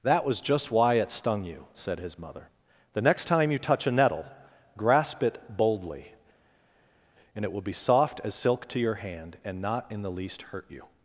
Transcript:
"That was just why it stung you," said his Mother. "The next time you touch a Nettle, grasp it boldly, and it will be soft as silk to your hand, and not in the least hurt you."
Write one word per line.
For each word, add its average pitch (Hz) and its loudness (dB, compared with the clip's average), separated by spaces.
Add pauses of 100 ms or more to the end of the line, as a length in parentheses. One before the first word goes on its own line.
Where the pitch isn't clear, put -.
"That 156 2
was 131 -2
just 143 -2
why 113 4
it 110 2
stung 104 -2
you," 85 -12
said 87 -6
his 87 -10
Mother. 80 -14 (440)
"The 107 0
next 147 2
time 160 4
you 143 0
touch - 0
a 131 2
Nettle, 131 4 (500)
grasp 127 2
it 117 0 (100)
boldly, 98 -2 (1200)
and 104 -4
it 90 -4
will 98 -6
be 95 -6
soft 131 2
as 135 -4
silk - 0
to 127 -4
your 113 0
hand, 82 -10
and 92 -6
not 110 -4
in 104 -8
the 98 -6
least 92 -8
hurt - -14
you." 65 -16 (180)